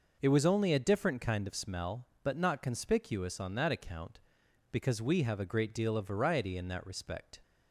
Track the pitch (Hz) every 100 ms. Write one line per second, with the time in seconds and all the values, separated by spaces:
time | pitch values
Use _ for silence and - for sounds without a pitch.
0 | _ _ 139 143 160 202 196 143 127 202
1 | 196 123 - 107 98 - - 87 87 110
2 | - _ 139 135 180 147 131 117 - 220
3 | - 104 90 - 92 107 156 123 - 82
4 | 82 - _ _ _ _ _ 127 - 110
5 | 117 170 123 101 98 110 110 113 113 110
6 | 101 101 147 156 98 92 90 90 95 -
7 | - 85 _ - _ _ _